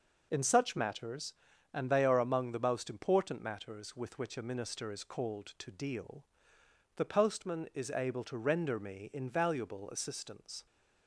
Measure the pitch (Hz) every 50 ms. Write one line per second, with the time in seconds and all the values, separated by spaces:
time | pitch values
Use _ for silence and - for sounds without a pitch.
0 | _ _ _ _ _ _ 160 139 135 - - 247 247 - - - 117 104 98 -
1 | - 113 120 147 - - - _ _ _ - _ _ _ - 151 131 127 139 139
2 | 139 131 127 123 120 123 131 127 127 120 117 117 120 123 123 113 - - 113 101
3 | - - 185 190 185 - 143 - - 110 104 104 - - 110 104 104 - - 123
4 | 120 107 - - 123 - - 127 113 117 127 123 117 - - - 123 107 101 98
5 | - _ - - 127 113 107 104 101 - - _ - - 98 - 139 143 131 107
6 | 90 - - 147 _ _ _ _ _ _ _ _ _ _ _ _ _ _ _ -
7 | 160 - - 208 214 214 - - - 180 170 160 160 - _ 143 123 110 - 127
8 | 131 127 120 127 123 - 143 117 110 139 156 175 170 143 120 107 101 101 95 95
9 | 101 110 - 139 131 127 - 165 170 170 160 131 110 90 107 98 101 - 120 -
10 | - - 139 - - - 104 - _ - - - - _ _ _ _ _ _ _
11 | _